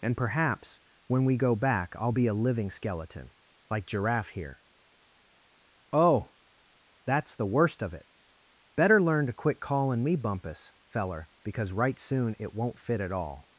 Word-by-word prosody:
And 120 +1 -1
perhaps, 155 +6 -1 0.3
when 130 +1 +3
we 130 -1 +4
go 120 -1 +3
back, 105 -7 0
I'll 120 +3 0
be 120 0 +3
a 105 - +1
living 110 -2 0
skeleton, 80 - -7 0.4
like 110 -4 -3
Giraffe 110 0 -1
here. 75 -9 -11 1.3
Oh! - - +5 0.7
that's - - 0
the - - -3
worst - - +3
of - - -5
it. - - -14 0.7
Better 215 0 +8
learn 155 -4 +3
to 120 - -4
quit 150 +5 -1
callin' 135 -4 0
me 165 +5 +3
Bumpus, 100 - -6
feller, 80 -4 -5
because 105 -2 -5
right 120 +6 0
soon 120 -5 -1
it 105 -1 -9
won't 115 +2 -4
fit 115 -4 -3
at 95 -1 -4
all." 75 -7 -6
115 Hz, 160 wpm, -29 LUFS, 95-130 Hz, 1.3 s, Better